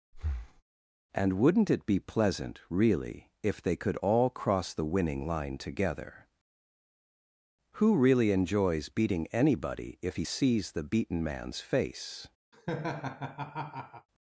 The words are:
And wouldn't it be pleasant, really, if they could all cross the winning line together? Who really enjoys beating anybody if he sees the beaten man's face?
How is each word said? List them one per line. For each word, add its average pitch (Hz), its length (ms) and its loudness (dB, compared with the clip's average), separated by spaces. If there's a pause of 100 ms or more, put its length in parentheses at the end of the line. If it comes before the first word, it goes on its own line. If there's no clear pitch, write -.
(1120)
And 95 220 2
wouldn't 170 360 4
it 104 160 0
be 98 120 2
pleasant, 82 720 -2
really, 82 600 0 (120)
if 101 180 -2
they 90 140 0
could 92 220 -2
all 117 320 2
cross 95 440 -2
the 80 120 -2
winning 78 420 0
line 73 300 -4
together? - 720 -6 (1500)
Who 214 220 4
really 123 340 6
enjoys 92 580 2
beating 98 440 0
anybody 90 680 0
if - 180 -4
he 85 80 -2
sees 113 500 0
the 80 120 -4
beaten 87 380 0
man's 65 380 -6
face? - 680 -4 (2000)